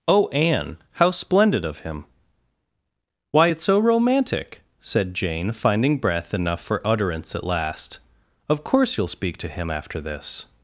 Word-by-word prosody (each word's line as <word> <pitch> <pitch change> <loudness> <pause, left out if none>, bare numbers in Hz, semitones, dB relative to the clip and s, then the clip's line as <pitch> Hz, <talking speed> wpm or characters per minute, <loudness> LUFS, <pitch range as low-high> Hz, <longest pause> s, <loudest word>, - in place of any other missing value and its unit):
"Oh, 205 0 +5
Anne, 155 +3 0 0.2
how 175 +1 +4
splendid 185 - +3
of 80 -1 -6
him! 75 -2 -10 1.3
Why, 160 +3 +7
it's 165 -1 0
so 195 +3 +4
romantic!" 235 +3 +1 0.2
said 90 -2 -1
Jane, 90 +2 -2
finding 120 +5 +2
breath 85 -6 -2
enough 85 -3 -1
for 105 -1 -4
utterance 100 -8 -1
at - - -5
last. 80 -3 -3 0.5
"Of 150 0 0
course 265 -2 +2
you'll - - -1
speak 90 -4 -4
to 90 - -5
him 85 +2 -6
after 75 -1 -6
this." 75 -2 -4
110 Hz, 150 wpm, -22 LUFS, -, 1.3 s, Why